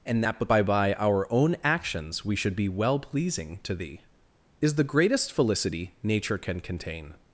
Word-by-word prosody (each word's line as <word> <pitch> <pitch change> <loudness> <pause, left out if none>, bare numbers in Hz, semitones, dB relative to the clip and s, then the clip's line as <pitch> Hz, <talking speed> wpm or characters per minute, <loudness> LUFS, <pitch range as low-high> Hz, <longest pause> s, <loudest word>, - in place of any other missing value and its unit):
And 115 -2 0
that 110 0 -1
by 110 -2 +6
by 100 0 +2
our 100 0 +1
own 150 +9 +4
actions 85 - -1
we 105 0 -1
should 100 -2 -1
be 100 -2 0
well 110 +9 +1
pleasing 140 - -4
to 100 - -4
Thee, 85 -6 -10 0.6
is 150 0 +2
the 155 - +4
greatest 195 - +3
Felicity 90 - 0
Nature 105 0 0
can 90 0 -6
contain. 80 -3 -9
105 Hz, 170 wpm, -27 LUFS, 90-140 Hz, 0.6 s, by